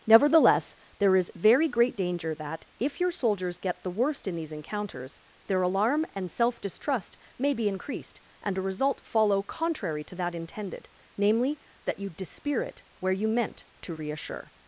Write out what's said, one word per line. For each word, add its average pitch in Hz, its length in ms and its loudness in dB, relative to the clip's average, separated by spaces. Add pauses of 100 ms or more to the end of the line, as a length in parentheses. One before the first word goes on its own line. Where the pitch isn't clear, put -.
Nevertheless, 226 680 6 (220)
there 196 180 4
is 185 200 2
very 233 320 4
great 240 280 2
danger 175 380 -2
that, 151 320 -8 (140)
if 277 200 -2
your 359 120 0
soldiers 185 480 -2
get - 240 -4
the 180 80 -2
worst 247 360 0
in 175 80 -2
these 160 160 -6
encounters, 151 720 -6 (240)
their 185 160 0
alarm 214 540 0
and 185 160 -4
self 240 280 0
distrust - 580 -6 (200)
may 277 160 0
be 214 140 -2
increased, 196 520 -6 (220)
and 185 160 -4
a 190 80 -4
result 196 360 -2
follow 202 420 2
contrary 185 640 -4
to - 100 -12
that 175 180 -2
intended, 175 560 -8 (280)
namely, 226 420 2 (260)
that - 140 -4
you 196 100 -4
dispirit 190 720 -4 (180)
where 185 140 0
you 196 140 0
meant 220 380 -2 (180)
to - 100 -6
reassure. 151 640 -8 (160)